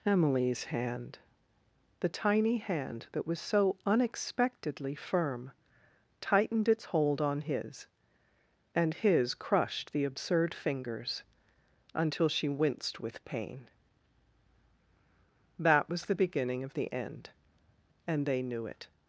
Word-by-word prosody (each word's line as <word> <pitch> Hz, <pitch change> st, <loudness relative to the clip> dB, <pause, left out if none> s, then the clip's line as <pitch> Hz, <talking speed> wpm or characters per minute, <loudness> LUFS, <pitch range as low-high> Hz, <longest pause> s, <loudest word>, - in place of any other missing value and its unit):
Emily's 135 Hz, -, +3 dB
hand, 120 Hz, 0 st, -4 dB, 0.8 s
the 175 Hz, -, +1 dB
tiny 215 Hz, +5 st, +3 dB
hand 150 Hz, -, -4 dB
that -, -, -4 dB
was 165 Hz, 0 st, -2 dB
so 200 Hz, 0 st, +3 dB
unexpectedly 220 Hz, -, 0 dB
firm, 135 Hz, -4 st, -2 dB, 0.7 s
tightened 215 Hz, +2 st, +3 dB
its 225 Hz, 0 st, +4 dB
hold 150 Hz, -3 st, +2 dB
on 145 Hz, 0 st, +1 dB
his, 150 Hz, -1 st, -5 dB, 0.9 s
and 165 Hz, -2 st, +2 dB
his 165 Hz, -, +4 dB
crushed -, -, 0 dB
the 145 Hz, -1 st, +1 dB
absurd 165 Hz, +5 st, 0 dB
fingers 130 Hz, -6 st, -4 dB, 0.7 s
until 160 Hz, 0 st, +2 dB
she 150 Hz, 0 st, 0 dB
winced 140 Hz, -1 st, 0 dB
with -, -, -8 dB
pain. -, -, -7 dB, 1.9 s
That 160 Hz, -2 st, +6 dB
was 175 Hz, 0 st, -3 dB
the 200 Hz, -, +1 dB
beginning 135 Hz, -9 st, 0 dB
of 135 Hz, -, -10 dB
the -, -, -3 dB
end, -, -, -7 dB, 0.8 s
and 150 Hz, -3 st, 0 dB
they 130 Hz, -2 st, +1 dB
knew 120 Hz, -3 st, -4 dB
it. -, -, -12 dB
155 Hz, 115 wpm, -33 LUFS, 135-185 Hz, 1.9 s, That